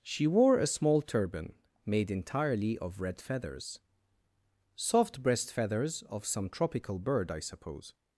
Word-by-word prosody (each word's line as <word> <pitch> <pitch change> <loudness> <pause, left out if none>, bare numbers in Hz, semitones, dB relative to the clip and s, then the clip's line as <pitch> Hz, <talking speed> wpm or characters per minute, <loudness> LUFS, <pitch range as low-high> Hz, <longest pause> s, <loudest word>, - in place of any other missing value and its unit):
She 150 - 0
wore 250 +10 +7
a 150 - +2
small 150 +1 +4
turban 110 - -3 0.3
made 105 0 0
entirely 115 +2 -1
of 90 +2 -9
red 90 -1 -5
feathers, 130 - -7 1.0
soft 215 - +2
breast 125 -1 +1
feathers 120 +8 -2
of 105 -1 -9
some 100 -3 -2
tropical 110 - -3
bird, 90 - -1
I - - -5
suppose. - - -11
115 Hz, 140 wpm, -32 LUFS, 100-150 Hz, 1.0 s, wore